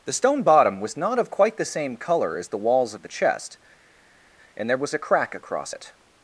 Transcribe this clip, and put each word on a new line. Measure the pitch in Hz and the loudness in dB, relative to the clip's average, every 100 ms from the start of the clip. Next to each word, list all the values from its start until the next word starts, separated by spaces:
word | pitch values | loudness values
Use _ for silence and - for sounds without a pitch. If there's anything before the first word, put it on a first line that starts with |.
The | - | -6
stone | 135 254 285 | 0 0 2
bottom | 170 156 110 98 | 6 6 6 2
was | 107 - | -8 -4
not | 185 247 | -2 -2
of | 185 | -2
quite | - 214 220 | 2 2 2
the | |
same | 156 170 143 | -6 -4 -6
colour | 117 - 170 95 | -8 -2 0 0
as | 78 90 | -4 -6
the | 104 | -2
walls | 110 127 120 | 2 2 2
of | 101 | -6
the | 87 | -14
chest, | - 165 55 - - _ _ _ _ _ _ _ _ _ - | -2 -2 -2 -10 -18 _ _ _ _ _ _ _ _ _ -8
and | 113 | -4
there | 131 | -2
was | 143 | -2
a | 151 | -6
crack | - 175 123 | 0 0 0
across | 92 - 80 - | -8 -8 -8 -8
it. | - - _ _ _ | -14 -16 _ _ _